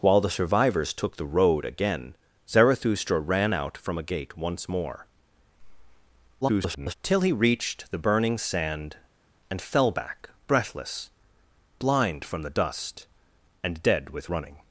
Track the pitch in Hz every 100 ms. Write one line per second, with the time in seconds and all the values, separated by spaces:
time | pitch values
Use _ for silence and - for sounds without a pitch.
0 | 98 101 95 - 87 101 131 87 71 -
1 | 101 - 73 82 92 78 62 65 101 78
2 | 64 - _ _ - 113 120 131 117 101
3 | - 85 76 92 107 90 71 - - 85
4 | 80 85 69 80 82 87 - 92 76 -
5 | - _ _ _ _ _ - - - -
6 | _ _ _ _ 131 104 95 - 67 -
7 | - 196 185 120 120 120 - - - 90
8 | 104 107 113 117 - 90 78 76 76 -
9 | _ _ _ _ _ 95 - 143 127 -
10 | - - - _ - 135 107 - 64 -
11 | - _ _ _ _ _ _ _ 127 139
12 | 110 76 - 82 76 87 82 - - -
13 | - _ _ _ _ _ 92 82 117 82
14 | 67 73 - 85 73 73 _